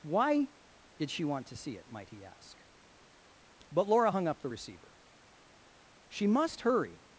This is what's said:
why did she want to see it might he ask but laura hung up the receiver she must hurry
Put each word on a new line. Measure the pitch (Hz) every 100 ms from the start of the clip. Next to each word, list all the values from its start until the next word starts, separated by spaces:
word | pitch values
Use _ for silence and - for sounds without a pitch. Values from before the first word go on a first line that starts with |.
why | 151 185 277 294 269 - - - - -
did | 147
she | -
want | 151 139 123
to | 120
see | 151 98
it | -
might | 110 98
he | 107
ask | 95 - - - - - - - - - - - - - -
but | 151 202
laura | 220 226
hung | 190 170
up | -
the |
receiver | 135 113 - 90 - - - - - - - - - - - - -
she | - 208
must | 240 320 -
hurry | 233 240 110 85 -